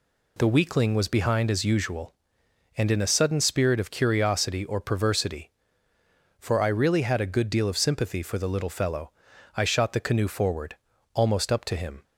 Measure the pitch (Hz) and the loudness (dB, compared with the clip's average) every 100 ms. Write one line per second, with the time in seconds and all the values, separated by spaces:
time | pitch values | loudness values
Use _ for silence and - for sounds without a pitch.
0 | _ _ _ - 113 131 170 143 113 107 | _ _ _ 0 2 2 2 0 2 2
1 | 101 117 101 113 113 98 104 110 95 82 | 2 0 2 0 0 0 0 0 -2 -8
2 | 82 _ _ _ _ _ _ - 110 107 | -12 _ _ _ _ _ _ -2 0 2
3 | 98 - 156 151 - - 127 120 98 - | 0 2 2 2 0 2 2 2 -2 0
4 | 123 107 107 101 - 92 98 101 - 98 | 0 2 2 0 -2 -4 -4 -6 -4 0
5 | 107 104 98 76 - _ _ _ _ _ | 0 0 -4 -8 -14 _ _ _ _ _
6 | _ _ _ _ - 113 107 104 147 175 | _ _ _ _ -2 0 2 2 2 2
7 | 117 123 101 107 113 110 104 92 - 147 | 0 0 0 0 0 0 0 0 -2 0
8 | 120 90 82 98 92 95 90 - 92 78 | -2 -4 -4 -4 -2 -2 -4 -2 -4 -2
9 | 82 _ _ - - - 104 - 113 117 | -10 _ _ -20 -12 -4 0 2 0 -2
10 | - 117 104 - 101 80 76 - _ _ | 0 0 0 0 0 0 -8 -14 _ _
11 | _ - 113 101 - 117 - 87 85 69 | _ 0 2 2 0 -2 -2 -6 -6 -10
12 | _ | _